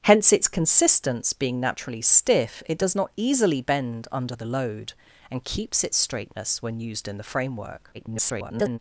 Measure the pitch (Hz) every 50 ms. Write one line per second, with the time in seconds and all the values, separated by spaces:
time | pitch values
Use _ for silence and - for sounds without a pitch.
0 | - - 208 220 208 - 214 202 - - - 185 160 - - - 339 - - -
1 | - 139 123 113 - - - _ 139 127 123 123 127 123 - - - - 120 113
2 | 117 - - - - - 240 156 113 - - - - - 160 - 196 185 - 202
3 | 190 - _ - 220 262 277 254 220 180 151 131 123 - 143 143 131 120 117 113
4 | 117 - - 135 127 120 120 113 113 113 123 135 131 117 107 107 107 - - _
5 | _ - - - - - 127 127 - - - 190 220 - - - - - - -
6 | - - - 110 101 - - 107 104 - - - - 117 113 113 113 113 107 -
7 | - 104 101 101 107 - - 135 127 135 127 107 98 - - - _ - _ -
8 | - 113 110 110 - - 127 104 - - - 117 208 127 120 113